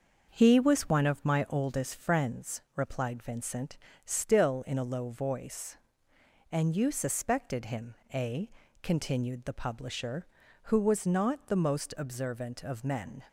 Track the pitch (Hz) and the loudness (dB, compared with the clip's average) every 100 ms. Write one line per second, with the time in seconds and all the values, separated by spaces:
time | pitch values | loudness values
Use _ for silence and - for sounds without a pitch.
0 | _ _ _ - 226 247 269 285 - 151 | _ _ _ 6 8 8 6 2 2 4
1 | 143 143 143 143 - 147 139 135 127 - | 4 2 0 0 0 -2 -2 -2 -6 -6
2 | - 170 131 120 - - _ - 135 - | 0 2 2 -4 -10 -12 _ -6 -4 -2
3 | 123 120 120 117 - 123 139 - - - | -4 -4 -8 -8 -6 -6 -8 -10 -20 -20
4 | - - - 220 156 131 127 135 123 127 | -8 -6 4 6 6 2 -2 -2 -2 -4
5 | 123 120 135 127 127 - - - _ _ | -6 -4 -4 -4 -6 -12 -14 -16 _ _
6 | _ _ _ _ _ 165 160 170 262 - | _ _ _ _ _ 0 2 2 0 0
7 | 139 - - 262 - 127 113 117 117 - | -2 -2 0 -2 0 -6 -4 -8 -8 -16
8 | _ 135 120 127 214 - _ _ - 165 | _ -4 -2 -4 -6 -12 _ _ -2 -2
9 | - 131 123 127 123 - 127 117 127 - | 0 -2 -2 -4 -8 -6 -6 -6 -8 -6
10 | 120 139 - _ - - - 220 208 214 | -6 -6 -10 _ -20 -20 0 2 4 2
11 | 185 185 214 294 - 190 156 147 - - | 2 2 2 -2 -2 0 2 0 -4 -8
12 | 139 123 131 120 120 123 - 117 135 131 | -8 -4 -6 -4 -8 -8 -8 -6 -4 -4
13 | 85 135 - | -6 -14 -16